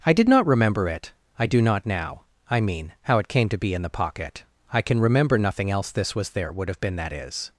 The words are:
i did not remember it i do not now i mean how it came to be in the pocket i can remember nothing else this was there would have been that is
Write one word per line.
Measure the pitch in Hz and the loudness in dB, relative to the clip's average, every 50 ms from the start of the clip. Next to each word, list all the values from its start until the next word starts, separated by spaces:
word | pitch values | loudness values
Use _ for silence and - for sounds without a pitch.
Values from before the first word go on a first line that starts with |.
| - | 2
i | 165 165 | 4 4
did | 190 233 | 4 6
not | 247 262 262 208 | 6 6 6 6
remember | 147 135 117 113 107 104 107 95 87 | 4 4 4 4 2 2 0 -2 -2
it | 80 82 - - _ _ _ _ _ - | -4 -6 -10 -16 _ _ _ _ _ -4
i | 117 | -2
do | 101 127 120 | 2 4 4
not | 113 113 107 98 - | 4 4 2 0 -2
now | 113 98 87 82 78 - - _ _ _ _ _ - | -4 -4 -4 -4 -8 -10 -14 _ _ _ _ _ -2
i | 123 117 | -2 0
mean | 110 101 90 80 78 78 - _ | 0 0 -2 -4 -8 -12 -16 _
how | _ - 127 110 | _ 0 0 0
it | 101 _ | 0 _
came | - 131 117 101 | 0 0 0 2
to | - 92 | 0 -2
be | - 101 90 | -2 -4 -2
in | 90 | -4
the | 87 85 | -6 -6
pocket | - - 90 78 - - 80 65 _ - - _ _ _ _ _ | -4 -4 -6 -6 -6 -10 -12 -12 _ -18 -20 _ _ _ _ _
i | - 117 | -2 -2
can | - - 127 117 | 0 0 0 2
remember | 113 117 123 135 151 139 135 107 | 4 4 4 2 4 2 2 2
nothing | 104 98 - - 98 98 | 2 0 -2 -2 -4 -2
else | 98 98 98 - | -2 -4 -4 -4
this | - 104 95 - - | -4 -4 -4 -4 -4
was | 110 98 - | -6 -6 -4
there | - 101 87 78 | -6 -6 -6 -6
would | 82 92 95 90 | -6 -6 -6 -6
have | 90 _ | -6 _
been | - 98 92 | -4 -4 -4
that | 87 80 80 | -4 -6 -8
is | 76 71 65 123 - - - - _ | -8 -10 -12 -10 -10 -12 -12 -10 _